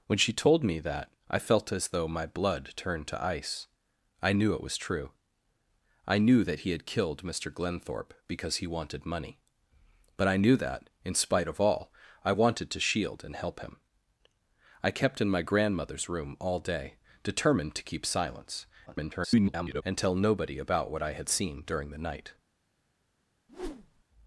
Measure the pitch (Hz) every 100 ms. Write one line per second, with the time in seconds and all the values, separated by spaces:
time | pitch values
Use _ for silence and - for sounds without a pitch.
0 | - 104 - 110 147 160 117 80 78 73
1 | - _ _ 85 - 107 - 95 - 90
2 | 80 82 - - 98 76 67 - 92 82
3 | 73 - 87 85 - - - _ _ _
4 | _ _ 95 101 107 80 71 - - 82
5 | 67 _ _ _ _ _ _ _ _ _
6 | - 104 110 127 87 - 95 82 - -
7 | 90 73 90 - - 73 87 87 - 55
8 | - - - 87 85 - 87 82 76 78
9 | 82 85 - - _ _ _ _ _ _
10 | _ - 95 95 104 131 67 65 - _
11 | 92 - - 90 85 - 101 85 - -
12 | - - 98 101 117 - 80 - - 110
13 | 82 - - 76 85 - - - _ _
14 | _ _ _ _ _ _ _ - 95 -
15 | 135 - 104 92 82 101 107 90 76 -
16 | - 85 71 69 92 87 76 80 67 -
17 | _ _ - - 156 139 76 - - -
18 | - 95 78 62 - - - - - -
19 | 76 - 90 117 98 - 85 - 95 95
20 | 98 92 104 101 76 69 71 87 65 78
21 | 76 73 78 - 98 73 76 80 73 73
22 | 82 73 - _ _ _ _ _ _ _
23 | _ _ _ _ _ 302 359 254 - _
24 | _ _